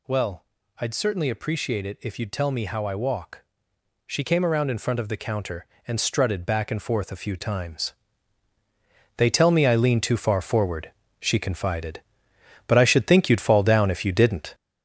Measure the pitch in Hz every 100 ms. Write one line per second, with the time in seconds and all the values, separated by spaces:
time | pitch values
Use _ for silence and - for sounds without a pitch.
0 | - 131 113 90 _ _ _ _ 117 -
1 | 208 196 143 113 - 160 - 110 98 101
2 | 117 - 107 - 143 131 98 110 104 98
3 | 127 110 - - _ _ _ _ _ _
4 | - - 139 170 180 156 143 113 - 120
5 | 107 107 - 107 98 85 - _ - 117
6 | - - 127 95 90 107 107 110 - 110
7 | 92 92 - 95 - 101 87 80 - _
8 | _ _ _ _ _ _ _ _ _ _
9 | _ - 120 - 170 165 139 117 123 117
10 | - 117 - 95 - 113 95 82 - _
11 | _ _ - 107 - 85 95 85 82 78
12 | _ _ _ _ _ - - 117 123 135
13 | - 185 - - - 104 101 110 101 87
14 | 98 90 117 92 - - _ _